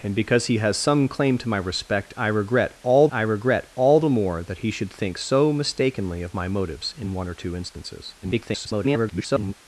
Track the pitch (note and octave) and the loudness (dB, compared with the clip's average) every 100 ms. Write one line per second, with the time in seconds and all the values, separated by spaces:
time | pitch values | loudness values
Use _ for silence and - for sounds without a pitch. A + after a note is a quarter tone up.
0 | G#2 G2 G#2+ A#2+ - A2+ G#2+ G2 - D3 | 0 -2 2 2 2 2 2 2 2 2
1 | C3+ - C#3 B2 A#2 G2+ F#2 - - G2+ | 2 2 0 0 0 -2 -2 -6 -2 -4
2 | - - G#2+ G#2+ G2+ B2 G2+ - B2 C3 | -4 -4 0 0 2 2 0 -2 2 6
3 | D3+ A#2+ A2 G#2+ A#2+ A2 - - C3 D3+ | 6 2 0 0 2 0 -2 2 6 6
4 | D#3 A#2+ F#2+ E2+ F2 F#2+ A2+ - G2+ - | 4 2 2 -2 -6 -4 -4 -2 -8 -4
5 | G2+ F2 - C3+ D3+ D3 C#3+ - C3 - | -6 -4 0 2 4 2 -2 0 0 0
6 | F#2+ F2 F2 F#2+ F2+ G2 F2+ D2 - - | -4 -4 -6 -4 -2 -2 -2 -4 -10 -8
7 | G2+ F#2 F2+ F2 F#2 F2 F2 - - - | -6 -4 -6 -6 -6 -6 -8 -12 -14 -14
8 | - - F#2 A2+ - G#2 - G#2+ B2+ C#3+ | -16 -10 -4 -4 -2 -6 -4 -2 0 0
9 | A2 F2 - C3+ G2+ - | 0 -2 -2 -2 -2 -6